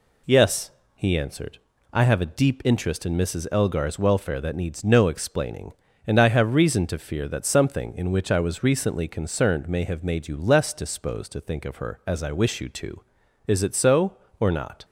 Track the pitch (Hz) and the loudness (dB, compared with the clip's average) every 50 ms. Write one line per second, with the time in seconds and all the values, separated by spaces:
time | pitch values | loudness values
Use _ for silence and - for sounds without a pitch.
0 | _ _ _ _ _ - 127 131 113 92 - - - - _ _ _ _ _ _ | _ _ _ _ _ 4 6 6 6 6 2 -6 -8 -10 _ _ _ _ _ _
1 | - 98 87 80 71 - - - - - - _ _ _ _ _ _ _ - 113 | 0 0 0 0 -2 -4 -8 -10 -12 -12 -12 _ _ _ _ _ _ _ 0 2
2 | 123 123 117 92 90 78 - - 135 139 127 - - 127 120 104 - 87 78 - | 4 4 4 2 0 -4 0 2 2 2 2 0 2 2 2 2 0 -4 -4 -2
3 | - 90 85 87 92 - - 85 80 - - 104 104 95 80 80 71 76 - - | -4 -2 0 0 0 0 -2 -8 -6 -2 0 2 2 2 2 -2 -2 -2 -2 0
4 | 101 101 101 95 - - 71 67 73 80 71 85 90 85 76 - - 104 117 120 | 2 2 2 2 0 -4 -6 -4 -4 -6 -4 -4 -6 -6 -6 -4 2 4 6 6
5 | 104 85 76 - - - _ 90 69 60 53 50 50 - - _ _ _ _ _ | 6 4 2 -2 -10 -6 _ -6 -6 -6 -8 -12 -14 -16 -18 _ _ _ _ _
6 | _ - 110 113 117 113 110 131 110 110 123 151 170 165 - 101 87 - - 78 | _ 2 4 4 6 6 6 4 2 2 2 2 2 2 2 0 -2 -2 -4 -10
7 | - - 78 73 71 71 78 69 - - - 139 139 135 - 78 62 57 55 - | -8 -8 -8 -6 -6 -6 -8 -6 -6 2 4 4 4 4 0 -6 -8 -6 -8 -6
8 | 90 90 92 95 92 - 101 87 85 87 85 - - 131 135 131 - 104 - 85 | -2 0 0 0 0 0 0 0 0 -2 -2 0 0 0 0 0 -2 -4 -4 -4
9 | 82 82 - - 78 78 - - 135 107 87 73 69 85 90 87 85 - 85 80 | -6 -6 -6 -8 -8 -8 -2 0 2 2 2 0 -2 -2 -2 -2 -2 -4 -4 -4
10 | 85 87 85 82 78 - 73 71 82 107 139 151 - - - - 73 - - - | -4 -4 -4 -4 -4 -6 -8 -6 2 2 2 2 2 -2 -8 -10 -10 -10 -10 -8
11 | - 71 58 53 - - - 69 - - 80 71 - 78 69 - 67 57 52 _ | -6 -6 -6 -6 -10 -10 -12 -14 -8 -8 -8 -8 -8 -10 -10 -8 -10 -10 -10 _
12 | _ - 90 78 78 73 73 82 110 - - - 67 62 _ - - - - - | _ -6 -6 -4 -6 -6 -2 -2 -2 -2 -2 -6 -10 -12 _ -12 -12 -12 -12 -14
13 | _ _ _ _ _ _ _ _ _ - 104 90 101 95 - - - 127 131 151 | _ _ _ _ _ _ _ _ _ -2 0 0 0 -2 -2 2 4 4 4 4
14 | 185 196 - _ _ _ _ _ 113 95 85 76 62 50 - _ - _ | 2 -2 -4 _ _ _ _ _ 0 0 0 0 -4 -8 -14 _ -20 _